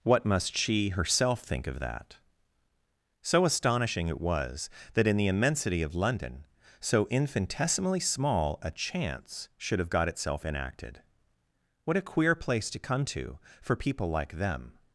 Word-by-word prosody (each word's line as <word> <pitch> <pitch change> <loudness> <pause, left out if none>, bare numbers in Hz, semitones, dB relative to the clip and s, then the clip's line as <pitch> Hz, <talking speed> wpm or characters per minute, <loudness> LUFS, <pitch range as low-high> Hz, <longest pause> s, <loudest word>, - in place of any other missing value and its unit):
What 120 0 +5
must 95 -4 +1
she 105 -2 +2
herself 105 - +3
think 65 - -5
of - - -6
that? - - -8 1.1
so 170 +2 +5
astonishing 120 - +2
it 80 - -4
was 75 -5 -2 0.3
that 115 - +5
in 105 -1 +5
the 105 -1 +3
immensity 105 - +2
of 75 - -5
London 60 +4 -2 0.4
so 105 - +3
infinitesimally 145 - +1
small 140 - +1
a - - -4
chance - - -5
should - - -1
have 90 -1 -2
got 85 -1 +2
itself 75 -2 -4
enacted. 70 -4 -7 0.8
What 160 - +1
a 195 - -2
queer 165 +1 +5
place 115 -8 -1
to - - -8
come 130 +2 -1
to - - -7 0.2
for - - 0
people 120 -11 -3
like 80 -2 -3
them! 75 -12 -4
105 Hz, 155 wpm, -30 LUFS, 80-135 Hz, 1.1 s, What